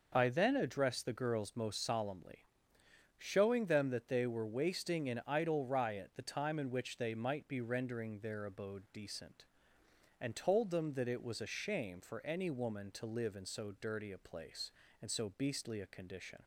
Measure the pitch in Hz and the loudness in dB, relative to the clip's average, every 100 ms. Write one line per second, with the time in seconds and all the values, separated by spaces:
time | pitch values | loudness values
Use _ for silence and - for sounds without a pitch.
0 | _ 131 127 131 226 277 156 139 135 - | _ 6 6 6 4 4 2 4 2 2
1 | - 117 123 113 101 123 110 - - 113 | -4 0 2 2 0 -2 -2 0 0 0
2 | 101 92 - - _ _ _ _ - - | 0 -6 -12 -18 _ _ _ _ -20 -20
3 | _ _ - 190 214 240 202 147 139 123 | _ _ 2 6 6 6 4 4 4 0
4 | - 127 123 113 110 120 165 185 - 165 | 2 2 2 0 -2 0 0 0 -2 0
5 | 139 117 123 147 165 156 123 135 117 101 | 0 -2 0 0 2 0 2 2 2 -2
6 | - - - - 147 156 135 127 - - | -8 -10 -6 -2 0 0 0 0 -2 -2
7 | 117 113 120 127 - 131 117 123 127 120 | -2 0 0 -2 -2 -4 0 0 0 -2
8 | 113 104 110 107 104 95 101 98 101 107 | -4 -4 -4 -4 -6 -6 -6 -8 -10 -12
9 | 101 - - - - _ _ _ _ _ | -8 -8 -10 -18 -20 _ _ _ _ _
10 | - _ 123 110 - 208 214 170 156 131 | -20 _ -6 0 4 4 4 0 0 0
11 | 120 123 120 107 107 - - 202 104 90 | 0 0 -4 -6 -4 -4 -2 -2 -4 -8
12 | - 113 - 170 185 127 120 104 101 - | -10 -8 -4 -2 -2 0 -2 -2 -8 -8
13 | 113 117 113 98 95 - 104 98 113 107 | -4 -2 -2 -4 -8 -6 -8 -6 -4 -4
14 | 104 92 - 85 76 - - - - _ | -6 -10 -10 -10 -10 -8 -10 -10 -20 _
15 | 110 - 107 - 139 135 - 107 92 - | -6 -2 -2 0 -2 -2 -4 -6 -6 -10
16 | 92 92 - - | -10 -10 -10 -14